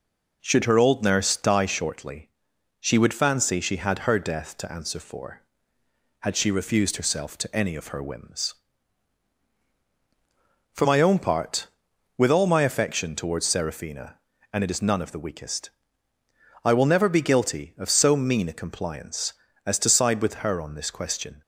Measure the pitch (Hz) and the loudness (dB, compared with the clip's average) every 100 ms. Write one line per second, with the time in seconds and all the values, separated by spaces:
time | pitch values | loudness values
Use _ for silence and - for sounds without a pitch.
0 | _ _ _ _ - 123 117 113 123 127 | _ _ _ _ 0 0 4 6 6 4
1 | 104 95 95 - - 101 95 - 80 - | 2 2 2 0 2 2 2 -2 -6 -6
2 | 71 71 - _ _ _ _ _ - 117 | -14 -14 -18 _ _ _ _ _ 0 4
3 | 120 - 143 135 - 90 - 92 98 95 | 4 2 0 0 -2 -2 -2 -2 -2 -2
4 | - 110 87 80 78 - - 82 78 - | 0 0 -2 -6 -8 -14 -12 -10 -10 -12
5 | - 67 64 - _ _ _ _ _ _ | -12 -14 -14 -18 _ _ _ _ _ _
6 | _ _ 104 - 107 95 - 110 98 - | _ _ -6 -2 0 0 0 2 2 -2
7 | - 80 73 - - 107 98 78 - 71 | -6 -6 -8 -10 -6 -4 -4 -4 -8 -8
8 | 69 60 - - - - _ _ _ _ | -8 -12 -14 -8 -8 -8 _ _ _ _
9 | _ _ _ _ _ _ _ _ _ _ | _ _ _ _ _ _ _ _ _ _
10 | _ _ _ _ _ _ _ - 147 139 | _ _ _ _ _ _ _ 0 4 6
11 | 170 196 - 82 - - - _ _ _ | 4 4 2 -2 -2 -8 -10 _ _ _
12 | _ - 123 165 196 160 139 - 107 - | _ 2 4 4 4 4 2 0 -2 -4
13 | 85 76 87 82 - 92 80 - 80 71 | -6 -6 -4 -2 -2 -2 -2 -6 -12 -12
14 | - _ _ _ _ 104 95 87 101 98 | -14 _ _ _ _ -4 -2 0 0 0
15 | 78 80 78 - - - - _ _ _ | -2 -8 -10 -12 -10 -10 -10 _ _ _
16 | _ _ _ _ _ - 117 120 139 180 | _ _ _ _ _ -4 2 4 4 4
17 | 208 165 143 131 113 78 73 - 95 - | 4 2 4 2 2 -6 -10 -12 -2 4
18 | 143 143 127 120 85 - 87 - 87 73 | 4 4 2 0 -2 -6 -12 -8 -8 -8
19 | - - - _ _ _ - 101 - - | -12 -8 -8 _ _ _ -4 0 2 4
20 | 120 110 107 - 107 90 76 76 - - | 2 2 -2 -2 -4 -4 -6 -10 -10 -10
21 | 90 - - 71 | -8 -8 -8 -14